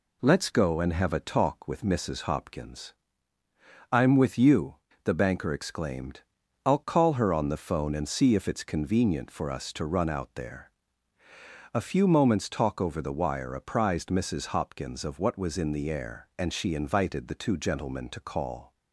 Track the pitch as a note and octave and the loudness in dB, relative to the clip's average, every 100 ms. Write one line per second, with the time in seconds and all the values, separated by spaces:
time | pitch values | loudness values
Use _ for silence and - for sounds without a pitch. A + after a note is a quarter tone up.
0 | _ _ B2 F#3+ - - F#2 D#2+ F2 E2 | _ _ 4 4 2 2 2 2 0 2
1 | F#2 D2+ - C3 E2+ - - C#2 G#2 F2 | 0 0 -2 0 0 -2 -10 -4 0 -2
2 | - C2+ - C#2+ - - A#1+ B1 - _ | -2 -8 -4 -4 -6 -14 -14 -16 -20 _
3 | _ _ _ _ _ _ _ - - B2 | _ _ _ _ _ _ _ -20 0 4
4 | B2+ C3+ B2+ - C3 B2 C2+ - _ _ | 6 6 4 6 6 6 2 -10 _ _
5 | - E2 G2 F2+ F2 C#2+ - - D#2 C2 | -4 2 2 2 -2 -4 -6 -8 -8 -8
6 | C2 - _ _ _ _ - C#3+ - F3 | -12 -16 _ _ _ _ 0 0 2 2
7 | E3 C3 G#2 D#2 D2 D2+ - D#2+ D2+ D2+ | 4 4 2 2 0 -4 -2 -2 -2 -4
8 | D2 - C3+ G2+ - - - E2 D2 A2+ | -4 2 4 4 0 -8 -6 -4 0 2
9 | A#2 D2 A#1 - D2+ C2+ - - D#2 F2+ | 2 0 -6 -8 -6 -6 -10 -8 -2 0
10 | E2 D2 B1+ - A#1+ C2+ - _ _ _ | 0 -2 -8 -12 -12 -14 -20 _ _ _
11 | _ _ _ - - - - A#2+ - F3+ | _ _ _ -20 -20 -20 -6 -6 0 2
12 | G3 D#3 C3 G#2 - - A2+ - F2+ D#2 | 6 6 6 4 0 0 0 0 -4 -2
13 | D2 C#2+ E2+ C#2 B1+ C2+ - A#2+ G#2+ E2+ | -6 -2 -2 -2 -6 -10 -4 0 0 0
14 | - F#2 - D#2+ - F2 D2+ - C2+ B1+ | 0 -2 -2 -6 -4 -4 -4 -8 -10 -8
15 | D#2 C#2+ G#2 - F2+ D#2+ D#2 D2+ D2 D2+ | -8 -2 -4 -2 -6 -2 -2 -2 -4 -6
16 | A#1 A#1 - - F2 - G2+ D2+ D2 G2+ | -8 -14 -16 -6 -4 -2 -4 -2 0 0
17 | F#2+ C#2+ B1 - - E2+ - D2 C#2+ C2 | 0 -4 -8 -8 -4 -2 -2 -4 -6 -8
18 | B1 - - - C2 B1 - _ _ | -10 -12 -8 -6 -6 -10 -16 _ _